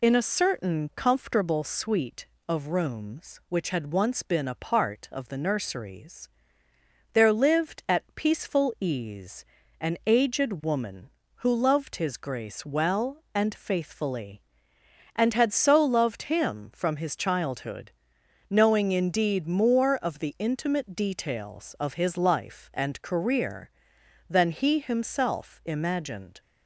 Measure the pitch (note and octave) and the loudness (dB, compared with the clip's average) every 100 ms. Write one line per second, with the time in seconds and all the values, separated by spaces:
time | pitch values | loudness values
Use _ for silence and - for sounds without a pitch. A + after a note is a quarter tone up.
0 | A#3 A#3+ A#3 - F4+ - F#3 D#3+ D3+ - | 6 4 2 2 2 2 0 0 -2 0
1 | B3 C4 - A3 E3+ D#3 D3+ - - G#3 | 0 0 0 0 2 -2 -2 -8 -2 -2
2 | B2 - - _ - D#3+ D3 F3+ D#3+ A2+ | -2 -10 -20 _ -4 -4 0 -2 -2 -4
3 | G#2 C#3 - - _ F3 - F3 D3 F3 | -8 -10 -14 -20 _ -4 -2 -4 -2 0
4 | A3+ B3+ - E3 C3+ B2+ - A#3 A#2+ G#2+ | 0 -2 -2 -2 -2 -6 0 2 2 -4
5 | - - B2+ C3+ E3 G#3 - C3 G#2 F#2+ | -10 -12 -8 -4 -2 -2 -4 -8 -10 -14
6 | D#3+ - - _ _ _ _ _ _ _ | -18 -20 -20 _ _ _ _ _ _ _
7 | _ A3+ A3 G#3+ C#4 E4 D#4 - - F3+ | _ 4 6 6 4 4 0 -8 -2 -2
8 | _ - D4+ D#4+ - C#4 C#4 - F#3 C3+ | _ -2 0 0 0 0 0 0 -2 -2
9 | A2+ G2+ F2+ - - _ _ _ E3 E3+ | -4 -10 -12 -18 -20 _ _ _ -4 -2
10 | - A#3+ C4+ - C4+ F3 D#3 C#3+ A2 F#2+ | 2 4 4 0 -2 -2 -2 -2 -4 -10
11 | - _ _ _ B3 A#3 C4 C#4+ C#4 - | -18 _ _ _ 0 2 4 2 0 -4
12 | D#3 - - B2+ A2 - D3 C#3+ E3 G3+ | -4 -4 -6 -6 -6 -10 -6 0 2 2
13 | B3 D4+ _ G3+ G#3 - - F#3 D#3 - | -2 -6 _ -2 -2 -4 -4 -4 -4 -6
14 | C#3+ B2+ G2+ G2+ _ _ _ _ _ _ | -4 -4 -8 -16 _ _ _ _ _ _
15 | _ - A#3 A3+ A#3 - - D4+ D4 A#3 | _ 0 2 4 2 4 6 6 6 2
16 | A#3 A3 - E4 A3+ G#2+ G2+ _ E3+ D3 | 2 -2 -4 0 0 -4 -12 _ -2 -2
17 | D#3+ - G3 F3+ D#3 B2+ A#2+ G2 G2 _ | -6 -4 -2 0 -2 -4 -8 -10 -12 _
18 | _ _ _ _ _ G3+ A3 G#3+ G3+ F#3 | _ _ _ _ _ 4 6 6 2 2
19 | F3+ G3 G#3+ G3 D#3 F#3 A3+ B3+ C4+ C#4 | 2 2 0 0 0 2 4 4 4 0
20 | E3+ - D3+ - A3 B3+ C#4+ C#4+ B3 F3+ | -2 -4 -6 -2 -2 -2 0 -2 -2 -4
21 | G3+ F#3 D#3 A#2 G#2 G2+ - - D3 - | -2 -2 -6 -6 -6 -12 -18 -6 -6 0
22 | F3 F3 F3+ D3 G2+ - - - C#3 C#3 | -2 2 2 2 -2 -18 -12 -4 -4 -4
23 | - F3 G3 C4 C3 G2 - _ _ _ | -4 -2 0 0 -2 -6 -14 _ _ _
24 | _ _ _ F3+ E3+ D#3 C#4 D4+ - A#3 | _ _ _ 2 2 2 0 0 -2 -4
25 | A#3 - B3 G2 - - - D3+ E3+ F3+ | -4 -2 -2 -2 -8 -14 -6 -2 -2 -2
26 | D3+ G#2+ F#2 - _ _ | -4 -10 -12 -20 _ _